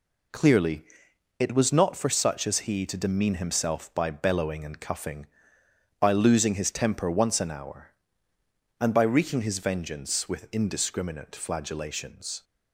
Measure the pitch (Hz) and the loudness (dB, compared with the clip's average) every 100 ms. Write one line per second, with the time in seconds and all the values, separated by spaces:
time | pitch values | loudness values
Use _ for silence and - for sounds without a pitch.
0 | _ _ _ - 156 113 85 76 _ - | _ _ _ 4 6 6 4 -4 _ -20
1 | _ _ _ _ 127 123 127 147 190 - | _ _ _ _ 2 2 4 4 2 0
2 | 139 - 117 - 107 - - 98 95 95 | -2 0 0 0 -2 -2 -2 -4 -4 -2
3 | 95 95 104 90 87 - 85 80 - - | -2 0 0 0 -2 -2 -2 -4 -4 -2
4 | 82 73 95 90 78 78 76 76 - 92 | -2 0 0 2 -2 -6 -10 -12 -8 -8
5 | 82 73 73 _ _ _ _ _ _ _ | -6 -12 -16 _ _ _ _ _ _ _
6 | 101 101 113 117 110 98 95 - 117 98 | 2 6 6 6 4 0 -4 0 -2 0
7 | 87 85 113 - 87 73 69 69 - _ | -2 2 0 0 -4 -6 -12 -16 -20 _
8 | _ _ _ _ _ _ _ _ 117 113 | _ _ _ _ _ _ _ _ 2 4
9 | 113 127 156 135 107 95 98 92 80 76 | 4 4 2 -2 -2 -2 -4 -4 -6 -10
10 | 67 - - 87 - 110 104 - - - | -6 -6 -4 -8 -4 -4 -2 -2 -4 -4
11 | 90 76 71 - - 82 73 76 76 - | -6 -8 -12 -12 -6 -6 -6 -8 -6 -8
12 | 67 - - - _ _ _ | -12 -14 -12 -12 _ _ _